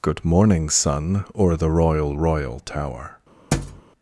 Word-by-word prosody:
Good 75 +2 -3
morning, 85 -2 +3
sun, 85 +9 +1
o'er 95 -5 +3
the 80 0 -1
royal 80 -3 +1
royal 75 -6 -2
tower! 65 -4 -9
80 Hz, 120 wpm, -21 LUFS, 75-85 Hz, -, morning